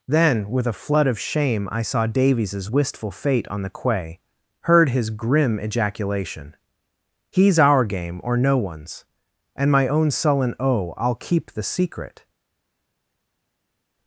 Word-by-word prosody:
Then 135 -8 +2
with 125 +1 -1
a 120 - -1
flood 150 +7 +1
of 120 -6 -1
shame 120 -10 -1
I 115 +2 -2
saw 115 -1 -1
Davies's 110 -6 0
wistful 130 -4 -1
fate 120 +3 -2
on 100 0 -5
the 95 - -6
quay, 95 -8 -4 0.4
heard 170 -3 +6
his 120 -3 -1
grim 115 +2 +1
ejaculation: 100 -8 -4 0.7
"He's 190 -2 +4
our 140 -4 +6
game 90 -4 -6
or 120 0 -1
no 135 +2 +3
one's"; 85 -9 -6 0.5
and 140 +1 +2
my 135 -1 +4
own 155 +2 +1
sullen 140 -4 +1
"Oh, 120 -10 -1
I'll 120 +1 -1
keep 170 +7 -3
the 110 - -6
secret!" 105 - -4
120 Hz, 140 wpm, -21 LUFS, 100-140 Hz, 0.7 s, heard